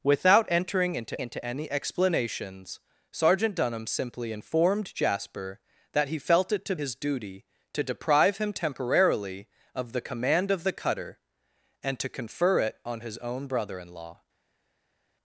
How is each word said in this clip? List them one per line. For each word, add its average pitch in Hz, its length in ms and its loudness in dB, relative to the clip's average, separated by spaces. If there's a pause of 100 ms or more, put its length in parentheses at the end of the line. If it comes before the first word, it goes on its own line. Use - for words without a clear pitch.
Without 185 460 6
entering 180 460 0
into 117 260 -4
into 120 240 -6
any 131 260 -6
explanations, 117 1080 -2 (320)
Sergeant 185 440 2
Dunham 117 300 -2
simply 120 460 -4
informed 175 600 0
Jasper 101 680 -4 (320)
that 147 160 2
he 151 100 -4
felt 175 340 4
it 196 140 0
to 185 100 -2
his 143 200 -4
duty 110 500 -4 (280)
to 147 100 0
deprive 156 540 4
him 208 160 -4
temporarily 127 920 0 (280)
of 123 180 -6
the 123 80 0
command 147 500 0
of 175 120 -2
the 185 100 0
cutter, 95 460 -4 (640)
and 135 160 -2
to 131 100 -4
confer 170 500 0
it 110 260 0
on 117 160 -6
his 110 180 -8
own 127 280 -6
brother 104 320 -4
in 87 140 -14
law. 85 300 -14 (1000)